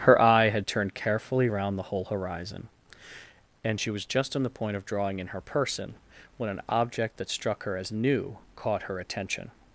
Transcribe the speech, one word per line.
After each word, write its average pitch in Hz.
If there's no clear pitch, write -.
Her -
eye 113
had 104
turned 101
carefully 123
round 101
the 95
whole 95
horizon, 92
and 110
she 113
was 104
just -
on 135
the 120
point 107
of 98
drawing 101
in 92
her 95
person, -
when 107
an 95
object 117
that -
struck -
her 95
as 92
new 107
caught 104
her 95
attention. -